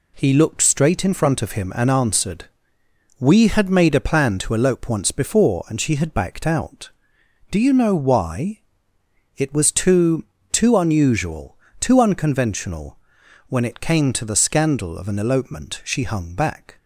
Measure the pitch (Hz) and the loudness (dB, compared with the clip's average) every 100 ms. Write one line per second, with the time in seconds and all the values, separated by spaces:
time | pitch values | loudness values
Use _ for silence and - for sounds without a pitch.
0 | _ - 139 135 156 - - - 139 175 | _ -2 2 4 2 2 -2 2 2 2
1 | 190 185 147 131 107 - 92 117 120 135 | -2 0 0 0 -4 -6 -6 -2 0 2
2 | 120 - 101 85 - _ _ _ _ _ | 0 -2 -4 -10 -16 _ _ _ _ _
3 | _ _ 123 208 226 220 190 185 170 143 | _ _ 4 6 6 2 2 4 4 2
4 | - 160 135 95 - 113 131 117 - 107 | 0 0 0 -2 -4 0 0 -2 -6 -4
5 | 87 - 135 214 160 87 - 113 - 147 | -4 -6 -2 2 2 0 -6 -8 -4 -2
6 | 160 - 92 - 160 160 - - - _ | -2 -4 -6 -4 -4 -4 -6 -14 -20 _
7 | _ _ _ _ _ 196 262 262 226 185 | _ _ _ _ _ 0 2 2 2 0
8 | 131 120 82 85 185 220 _ _ _ _ | 2 2 0 -6 -8 -8 _ _ _ _
9 | _ _ _ - 135 147 147 - 190 185 | _ _ _ -6 -4 0 0 2 4 4
10 | 170 160 - _ _ - 226 220 165 156 | 4 0 -6 _ _ 0 2 4 4 4
11 | 139 117 87 78 - _ _ - - 254 | 2 2 -4 -10 -14 _ _ -8 2 4
12 | 220 180 151 135 120 95 - 80 71 - | 4 2 -2 0 -2 -4 -8 -10 -12 -18
13 | _ _ _ - _ 127 120 - - 165 | _ _ _ -20 _ -4 -4 -6 -2 0
14 | 139 113 110 101 - 156 156 131 90 85 | 0 -2 -4 -2 0 0 0 -2 -4 -8
15 | 95 101 110 131 127 76 71 - - - | -6 -4 -2 -2 -4 -14 -14 -14 -8 -6
16 | 120 107 85 87 151 - - - | -4 -6 -8 -4 -6 -6 -20 -20